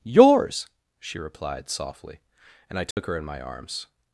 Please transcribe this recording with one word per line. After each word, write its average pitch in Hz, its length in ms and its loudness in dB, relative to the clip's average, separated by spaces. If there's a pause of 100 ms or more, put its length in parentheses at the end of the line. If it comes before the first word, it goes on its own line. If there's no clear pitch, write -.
"Yours!" 247 640 6 (320)
she - 200 -12
replied 73 500 -10
softly, - 540 -10 (480)
and 92 100 -6
I 87 60 -4
took - 200 -6
her 85 120 -4
in 78 80 -8
my 73 160 -10
arms. 64 460 -12 (260)